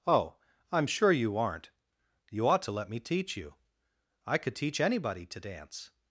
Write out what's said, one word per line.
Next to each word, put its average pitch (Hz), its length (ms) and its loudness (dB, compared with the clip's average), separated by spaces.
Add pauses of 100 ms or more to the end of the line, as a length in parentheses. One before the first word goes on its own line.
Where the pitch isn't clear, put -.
"Oh, 120 300 2 (340)
I'm 156 160 2
sure 202 240 4
you 113 260 2
aren't. 95 320 -2 (640)
You 107 160 0
ought 185 160 4
to - 80 -4
let 101 180 -4
me 113 100 -6
teach 185 380 -4
you. 76 180 -12 (720)
I 139 120 0
could - 180 -4
teach 147 260 -2
anybody 143 460 -2
to - 120 -12
dance." 87 520 -12 (180)